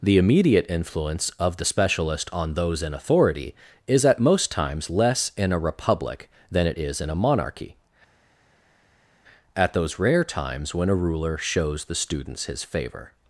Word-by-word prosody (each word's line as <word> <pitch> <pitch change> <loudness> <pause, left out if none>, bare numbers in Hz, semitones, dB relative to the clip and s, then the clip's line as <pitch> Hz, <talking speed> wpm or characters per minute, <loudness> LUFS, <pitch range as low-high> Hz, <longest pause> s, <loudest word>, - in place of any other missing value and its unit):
The 100 0 +5
immediate 140 - +6
influence 85 -1 -3
of 90 0 -1
the - - -6
specialist 80 -1 +1
on 80 -3 -4
those 85 -1 -1
in 75 -3 -5
authority - - +2 0.3
is 135 +1 +4
at - - +6
most 185 +11 +4
times 75 -1 -4
less 115 +8 +2
in 95 -2 0
a 90 - +1
republic 80 -1 -2 0.2
than 90 -1 +1
it 85 0 -2
is 70 -2 -4
in 75 - -5
a 80 - -4
monarchy, - - -1 1.8
at - - +1
those 85 -3 -2
rare 170 0 +4
times 70 - -6
when 90 +2 -1
a 100 - +3
ruler 80 -3 -2
shows 75 0 -2
the 85 - -8
students 75 -6 -4
his - - -7
favor. - - -8
85 Hz, 165 wpm, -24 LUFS, 80-95 Hz, 1.8 s, immediate